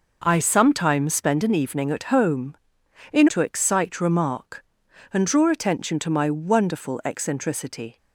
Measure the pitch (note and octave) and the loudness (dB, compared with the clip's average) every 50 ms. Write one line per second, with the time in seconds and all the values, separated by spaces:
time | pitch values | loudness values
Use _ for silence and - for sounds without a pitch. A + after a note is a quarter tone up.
0 | _ _ _ _ - F3 E3+ E3 - - - G3+ A3+ C#4+ C#4+ - F3+ D#3 C#3+ C#3+ | _ _ _ _ 0 2 2 2 2 2 4 4 4 4 4 2 2 2 2 2
1 | C#3 D#3 - - - D#3 C#3+ D3+ G3 A3 A3 D#3+ C3+ - - D3 C#3 C#3 D3+ - | 0 -2 -2 -2 0 0 0 2 0 0 0 0 0 -2 -4 -4 -2 -2 -4 -6
2 | - - C4 C4+ A3+ F3 D3 B2+ B2 C#3 D3 _ _ _ _ _ _ _ _ - | -2 0 2 2 2 2 0 -2 -6 -10 -12 _ _ _ _ _ _ _ _ -20
3 | - - - D4 D4+ D#4 - F3+ D#3 - - - - - G3+ F#3+ F3 - - - | -18 -2 4 4 4 6 4 2 -2 -2 -2 -4 -2 0 0 0 0 -2 -4 -2
4 | F3 E3+ E3+ E3+ E3 C#3 B2+ - - _ - - _ _ _ _ _ _ _ - | 0 0 2 2 0 0 -4 -6 -10 _ -20 -20 _ _ _ _ _ _ _ -20
5 | - _ - F#3+ F#3+ F3+ - D4 D#4 E4 D#4+ - - G3+ F3 - E3 - E3 D3 | -20 _ -2 -2 0 2 2 2 4 2 0 0 -2 -2 -2 -2 -4 -4 -4 -4
6 | - E3 D#3 D3+ D3 D3+ D3 D#3 D#3+ F3 A3 A3+ G3+ F3+ E3 - - - C3 B2+ | -2 -2 0 0 0 0 -2 -4 -2 0 2 2 2 0 -2 -6 -6 -8 -8 -6
7 | - C#3+ - - - - C#3+ C3 - - - - - C3 - - A#2 A2+ _ _ | -6 -8 -8 -6 -6 -6 -6 -4 -4 -6 -6 -6 -10 -12 -12 -12 -12 -14 _ _
8 | _ _ | _ _